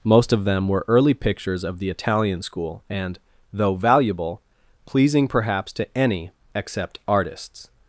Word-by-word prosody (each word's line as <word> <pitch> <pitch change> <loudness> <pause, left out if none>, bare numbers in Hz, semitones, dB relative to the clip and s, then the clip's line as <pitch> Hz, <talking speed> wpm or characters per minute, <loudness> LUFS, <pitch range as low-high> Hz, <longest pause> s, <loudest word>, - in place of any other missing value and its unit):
Most 115 +2 +6
of 110 -5 +2
them 95 -1 +1
were 95 0 0
early 125 +5 +6
pictures 95 -5 -3
of 90 -2 -6
the 95 -1 -3
Italian 100 -1 -1
school, 85 -4 -8
and, 95 -3 -5 0.3
though 100 -2 +1
valuable, 95 - +2 0.4
pleasing 140 +1 +4
perhaps 110 -6 -1
to - - -4
any 95 -10 0 0.2
except - - -6
artists. - - -2
100 Hz, 145 wpm, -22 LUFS, 95-120 Hz, 0.4 s, Most